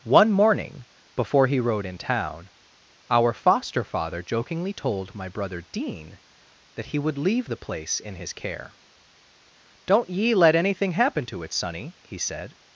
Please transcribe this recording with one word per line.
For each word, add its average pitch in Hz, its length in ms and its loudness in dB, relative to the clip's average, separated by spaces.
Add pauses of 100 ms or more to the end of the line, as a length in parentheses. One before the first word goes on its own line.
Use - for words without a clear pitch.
"One 165 280 8
morning 196 540 2 (300)
before 131 300 4
he 131 140 0
rode 113 260 0
in 92 140 -8
town, 90 500 -4 (600)
our 120 220 4
foster 185 500 2
father 85 400 -4
jokingly 165 500 -4
told 98 400 -4
my 95 160 -10
brother 92 420 -6
Dean 92 460 -8 (580)
that 113 120 -6
he - 120 -4
would 147 200 -2
leave 220 280 0
the 113 100 -4
place 80 420 -6
in 101 160 -10
his 85 180 -10
care. - 400 -8 (1120)
'Don't 208 240 2
ye 208 240 0
let 170 220 6
anything 185 380 0
happen 160 340 0
to 87 160 -8
it, 82 100 -10
sonny,' 92 480 -6
he - 160 -12
said. 85 380 -8 (200)